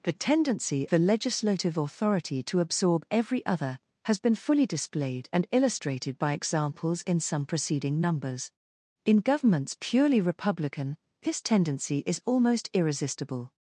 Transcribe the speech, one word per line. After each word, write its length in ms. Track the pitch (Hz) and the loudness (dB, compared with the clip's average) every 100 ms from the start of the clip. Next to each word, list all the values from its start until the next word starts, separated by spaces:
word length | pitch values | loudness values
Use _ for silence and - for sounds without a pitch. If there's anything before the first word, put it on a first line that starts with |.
The 100 | - | -4
tendency 760 | 156 - 320 294 196 - 139 139 | -4 2 2 2 0 -2 -2 2
the 80 | 170 | 2
legislative 800 | 175 220 254 - 214 190 180 160 | 4 2 0 -2 -2 0 0 -2
authority 640 | 147 - 214 196 - 135 | -4 -2 -2 0 -2 -6
to 180 | 123 185 | -2 -2
absorb 460 | 170 - 185 170 - | 0 0 2 2 0
every 360 | 220 226 254 - | -2 0 -4 -2
other, 340 | 175 135 127 _ _ | -2 -4 -6 _ _
has 160 | - 208 | -2 0
been 160 | 240 220 | 0 0
fully 300 | - 294 254 | 0 2 2
displayed 640 | 156 - 156 135 127 - | -2 -4 -4 -4 -6 -2
and 160 | 175 175 | -2 0
illustrated 680 | 254 269 - 147 131 143 127 | 0 0 -2 -6 -4 -6 -2
by 160 | 147 | -2
examples 680 | 147 - 160 147 143 165 170 | -2 -2 -2 -2 -2 -4 -4
in 180 | - 170 | -2 -2
some 240 | - 151 143 | 0 -4 -2
preceding 520 | 160 - 143 139 151 | -4 -2 -2 0 0
numbers. 540 | 175 156 131 127 - _ _ _ _ _ - | 0 -2 -4 -8 -12 _ _ _ _ _ 4
In 140 | 214 | 4
governments 580 | 226 294 240 160 139 - | 4 2 4 2 0 -8
purely 400 | - 240 294 247 | 0 2 4 4
republican, 760 | 175 170 208 175 147 - 135 147 _ _ | 2 0 -2 -2 -4 -4 -6 -8 _ _
this 180 | 320 320 | -6 -6
tendency 640 | - 220 160 135 - 143 - | 2 2 4 0 -2 -2 -2
is 160 | 175 - | -4 0
almost 440 | 254 240 233 - | 2 2 2 0
irresistible. 800 | 190 160 143 143 - 143 127 120 _ _ | 0 0 0 -4 -6 -8 -8 -10 _ _